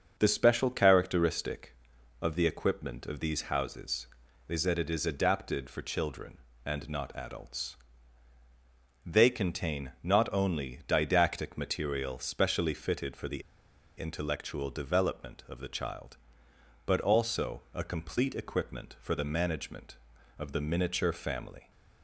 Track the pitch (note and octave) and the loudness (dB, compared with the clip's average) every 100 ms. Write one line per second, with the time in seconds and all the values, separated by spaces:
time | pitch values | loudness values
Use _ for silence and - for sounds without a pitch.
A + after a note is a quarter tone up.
0 | _ _ G#2 - A#2+ A#2+ B2+ B2 G2 F#2+ | _ _ 2 6 6 6 0 6 8 8
1 | F2+ F2+ E2 - C2 B1+ - - - - | 6 2 2 2 -6 -8 -12 -20 -20 -20
2 | - - F2 D#2 E2 - G2 - C#2+ B1 | -20 -4 -2 2 2 2 -2 0 -6 -8
3 | - C#2+ D#2+ D#2 - C#2+ C#2 A#1 G1+ - | -8 -6 -4 -4 -2 -2 -2 -8 -8 -8
4 | - - - _ - E2 F2 E2+ D#2 E2 | -10 -20 -20 _ -6 -2 0 0 0 -2
5 | E2 C#2+ F2+ G2 - D2 C2 - - - | -2 0 2 0 -2 -4 -4 -10 -6 -2
6 | D#2 A#1 G#1 G1+ - - - D2 - D2+ | -4 -4 -14 -14 -20 -12 -6 -6 -4 -6
7 | C2+ - A#1+ G#1+ G#1 - - - - - | -6 -8 -10 -12 -12 -10 -12 -12 -20 -20
8 | - - - - - - _ _ _ _ | -20 -20 -20 -20 -20 -20 _ _ _ _
9 | F2 F2+ B2 - F#2 - E2+ D2 C#2 - | 2 6 6 6 -2 0 -2 -2 -6 -8
10 | F2+ G2+ A2+ G2 G2 D#2 C2+ B1+ - D#2+ | 2 4 4 2 2 0 -4 -8 0 2
11 | D2+ F2+ E2+ - D2+ - D2 - D2 C#2 | 4 4 4 0 -8 -6 -6 -4 -2 -2
12 | C2+ C2 - - F#2+ - E2 - - E2+ | -4 -6 -8 2 2 4 0 -2 -2 -2
13 | C#2 - C#2 C#2 - - _ _ - - | -4 -6 -8 -8 -10 -20 _ _ -20 -8
14 | D#2+ - D2+ D2 - D2 C#2 C#2 C#2 F2+ | -6 -4 -2 -4 -4 -4 -4 -4 2 2
15 | F#2 - B1+ G1+ - B1 C2 - A1+ G1+ | 2 -2 -12 -14 -14 -12 -10 -6 -6 -8
16 | - - - - _ _ - - - F#2 | -14 -20 -20 -20 _ _ -20 -12 0 2
17 | F#2 A2 A2 - C2 A#1 - - - E2 | 4 4 4 -2 -4 -6 -8 -8 -4 -4
18 | - - C3+ - - F2+ - A#1 G#1+ - | -2 0 0 -2 -2 -2 -2 -10 -12 -14
19 | - D#2 D2 D#2+ F2 D#2 - G1+ - - | -4 -2 0 0 0 -2 -6 -12 -14 -20
20 | - - - - D#2 D2+ D2 F2 F2+ - | -20 -20 -20 -10 -4 -2 0 2 0 2
21 | F2 - D#2 B1 G#1 G1+ - _ - _ | 0 -2 -4 -6 -8 -16 -20 _ -20 _